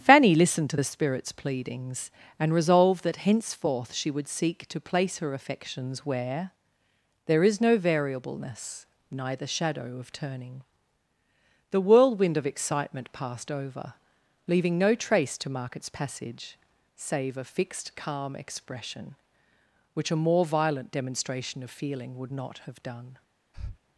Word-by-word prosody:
Fanny 265 - +11
listened 165 -2 +4
to 155 - -3
the 140 -2 +1
Spirit's 130 0 -2
pleadings 130 -2 -6 0.3
and 155 +1 +2
resolved 180 +2 +6
that 170 -1 -3
henceforth 170 - 0
she 155 - -2
would 145 0 -5
seek 165 +1 -2
to 160 - -6
place 180 +3 0
her 150 -6 -4
affections 130 -1 -8
where 135 +7 -4 0.7
"there 160 +1 +4
is 210 +1 +5
no 230 0 +7
variableness, 140 - -3 0.2
neither 130 +1 -6
shadow 135 -4 -3
of 125 -1 -13
turning." 130 -2 -10 1.1
The 195 - +3
whirlwind 210 -5 +7
of 145 -2 0
excitement 140 -2 -3
passed 125 0 -9
over, 135 -2 -8 0.5
leaving 175 0 +2
no 205 +4 +6
trace 205 - +1
to - - -6
mark 125 -2 -7
its - - -9
passage, 130 -4 -9 0.4
save 130 -1 -4
a 130 - -7
fixed 185 +9 -5
calm 140 -3 -6
expression, - - -10 0.8
which 155 +2 -2
a - - +2
more 170 +3 +4
violent 155 -4 0
demonstration 130 -1 -4
of 120 - -13
feeling 130 -4 -8
would 130 +1 -10
not 135 -2 -9
have 140 -2 -16
done. 125 0 -13
145 Hz, 140 wpm, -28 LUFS, 130-170 Hz, 1.1 s, Fanny